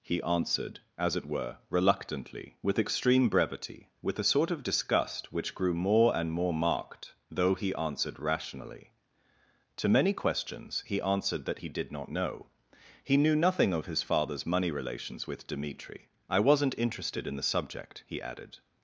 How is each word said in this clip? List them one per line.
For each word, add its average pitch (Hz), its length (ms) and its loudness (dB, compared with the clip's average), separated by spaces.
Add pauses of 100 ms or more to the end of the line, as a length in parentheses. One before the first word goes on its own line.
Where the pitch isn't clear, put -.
He 87 200 0
answered, 76 560 -2 (180)
as 87 180 0
it 78 120 -4
were, 65 320 -4 (100)
reluctantly, 87 920 0
with 98 160 2
extreme 127 500 4
brevity, - 640 0 (100)
with 95 160 -2
a 104 60 -2
sort 156 260 2
of 156 140 -4
disgust - 680 0
which 85 220 -2
grew 90 220 2
more 104 400 4
and 82 160 0
more 87 220 0
marked, 80 600 -2 (160)
though 92 240 2
he 95 220 -2
answered 76 440 -4
rationally. 67 720 -4 (880)
To - 100 0
many 143 260 6
questions - 720 -4
he 98 140 -2
answered 95 440 0
that 85 140 -4
he 85 100 -8
did 71 240 -6
not 71 180 -8
know. 78 360 -4 (580)
He 139 140 4
knew 151 180 4
nothing 156 380 4
of 80 120 0
his 82 160 -2
father's 76 440 0
money 90 260 2
relations 62 560 -6
with 71 200 -8
Dmitri. 71 600 -8 (220)
"I 95 100 2
wasn't 135 380 4
interested 104 500 -2
in 69 80 -4
the 69 60 -4
subject," - 640 -4
he - 160 -6
added. 55 380 -12 (240)